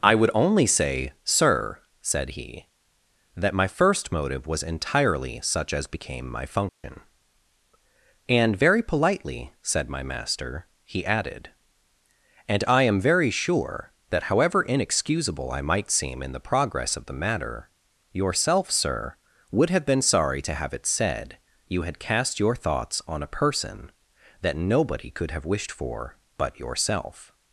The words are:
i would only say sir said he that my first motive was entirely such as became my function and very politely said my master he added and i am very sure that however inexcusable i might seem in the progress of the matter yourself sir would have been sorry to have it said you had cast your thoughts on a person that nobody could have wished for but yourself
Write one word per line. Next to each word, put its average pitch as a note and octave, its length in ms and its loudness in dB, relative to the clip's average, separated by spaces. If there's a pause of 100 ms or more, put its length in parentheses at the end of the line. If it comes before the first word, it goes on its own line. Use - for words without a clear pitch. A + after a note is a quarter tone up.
i G#2 120 8
would A2 180 6
only E3 320 4
say A#2 460 0 (120)
sir F2+ 560 2 (220)
said C2+ 300 -2
he - 340 -14 (680)
that F#2+ 200 0
my F#2+ 120 2
first F#3+ 460 2
motive C2+ 340 -2
was D#2 160 -2
entirely A2+ 800 0
such - 300 -2
as C#2+ 140 -2
became C2 440 -8
my A#1+ 140 -6
function - 560 -4 (1300)
and A2+ 280 4
very F#3 240 4
politely D3+ 720 -2 (100)
said C#2 280 -2
my C2+ 140 -6
master C2 680 -6 (160)
he - 200 -6
added - 440 -4 (960)
and G#2 180 0
i B2+ 180 6
am G#2 180 4
very D3+ 280 4
sure - 640 -2 (180)
that E2+ 160 0
however E3 380 4
inexcusable C3 880 -2
i C#2+ 100 -2
might D#2+ 300 0
seem C2 320 -2
in C2 80 -8
the C2 160 -10
progress A2+ 480 -2
of - 120 -10
the C2 120 -8
matter E2 500 -4 (440)
yourself G2 580 0
sir A#1+ 460 -2 (340)
would D#3 180 4
have F3+ 160 0
been C3+ 160 4
sorry C#2+ 420 2
to D2+ 120 -4
have C#2 180 -6
it - 140 -8
said - 520 -2 (280)
you F2 160 0
had E2 160 -6
cast A#2 400 -2
your G#2+ 160 2
thoughts - 520 -4
on D#2 140 -6
a - 140 -10
person G2+ 560 -2 (520)
that D2+ 140 0
nobody F#2+ 540 0
could D#2 200 -6
have E2+ 140 -8
wished G2+ 280 -4
for A#1 440 -8 (200)
but C2+ 200 -2
yourself - 760 -4 (200)